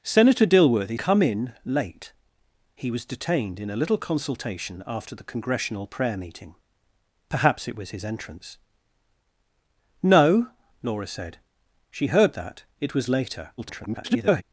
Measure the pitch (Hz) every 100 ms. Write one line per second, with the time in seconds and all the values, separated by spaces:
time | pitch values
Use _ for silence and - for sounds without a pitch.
0 | - 220 240 254 208 190 156 110 98 117
1 | - 208 156 104 123 - - 139 101 -
2 | - _ _ _ _ _ _ _ 123 117
3 | - 135 - 170 104 90 104 104 160 220
4 | - 156 - 123 123 92 - 90 95 113
5 | - 98 - 120 117 127 - 104 98 -
6 | 127 98 87 - 85 - _ _ _ _
7 | _ _ _ 120 143 - - 110 95 95
8 | 104 110 - 82 - - _ _ _ _
9 | _ _ _ _ _ _ _ _ _ _
10 | 185 185 151 214 233 _ _ _ 123 107
11 | 95 - 85 - _ _ _ _ _ -
12 | 143 180 214 - 87 - _ _ 143 139
13 | 117 131 131 - 80 - - - - 110
14 | - 226 208 139 -